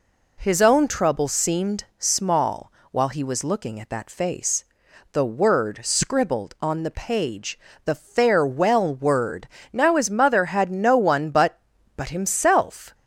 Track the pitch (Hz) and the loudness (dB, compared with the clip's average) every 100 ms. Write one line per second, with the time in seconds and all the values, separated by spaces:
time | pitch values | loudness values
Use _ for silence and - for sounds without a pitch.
0 | _ _ _ - 196 175 220 277 294 - | _ _ _ -6 -2 4 6 6 2 0
1 | 170 143 143 - - 170 196 202 - _ | 0 0 -2 -2 -2 -2 -2 -6 -10 _
2 | - - 190 165 120 - - _ _ - | -4 -2 0 0 0 -4 -14 _ _ -2
3 | 131 143 135 127 143 214 123 110 101 113 | -2 -2 -4 -4 -4 -6 -6 -12 -10 -10
4 | - - 180 147 - - _ _ _ - | -12 -6 -6 -4 -4 -6 _ _ _ -20
5 | _ 151 127 117 214 165 107 104 - - | _ -2 -2 0 2 2 0 -6 -4 -4
6 | - 269 220 120 98 - 160 160 160 - | 0 0 0 -2 -6 -6 -4 -4 -6 -8
7 | - 226 147 101 - - - - - 147 | -6 -4 -4 -6 -12 -14 -20 -10 -6 -6
8 | _ - 240 190 143 131 185 233 175 131 | _ 2 4 4 2 2 2 2 0 -2
9 | 139 135 113 82 - - - - 311 330 | 0 0 0 -8 -14 -20 -10 0 2 2
10 | 208 214 277 220 175 196 190 185 220 262 | 0 2 2 2 0 0 -2 0 2 4
11 | 185 143 156 147 165 _ _ _ _ - | 4 0 2 2 2 _ _ _ _ -10
12 | 135 175 190 - 320 370 - - - _ | -8 -6 -4 0 2 2 0 -12 -20 _